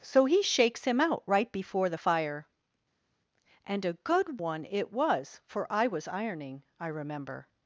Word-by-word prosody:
So 265 -1 +5
he 360 +9 +5
shakes 245 - +3
him 250 0 +2
out 320 +1 +3
right 200 +4 +3
before 190 -1 -1
the 165 -3 -4
fire; 155 -3 0 1.2
and 200 -1 -4
a 175 - 0
good 320 - 0
one 160 -4 -5
it 200 +1 -3
was, 285 +8 0
for - - -4
I 215 +3 +4
was 155 -11 -4
ironing, 155 -10 -6
I 170 - -6
remember. 150 -2 -8
190 Hz, 165 wpm, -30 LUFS, 160-245 Hz, 1.2 s, So